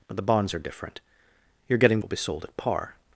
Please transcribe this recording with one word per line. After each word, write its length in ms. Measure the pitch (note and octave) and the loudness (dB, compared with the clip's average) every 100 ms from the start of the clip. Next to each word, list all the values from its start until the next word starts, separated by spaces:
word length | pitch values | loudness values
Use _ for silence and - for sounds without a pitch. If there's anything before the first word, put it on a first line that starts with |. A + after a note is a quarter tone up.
| - | -8
But 100 | G2+ | -4
the 60 | |
bonds 320 | G2+ A2 G2 | 2 2 2
are 40 | E2+ | -4
different. 420 | C#2 - - - _ _ _ _ _ _ _ | -8 -12 -14 -16 _ _ _ _ _ _ _
You're 100 | A#2+ | 4
getting 220 | A#2 A2 | 6 4
will 60 | G2+ | 0
be 80 | - | -6
sold 280 | - D#2 | -4 -6
at 120 | - - | -8 -6
par. 400 | B2 E2+ - - _ | -2 -2 -6 -14 _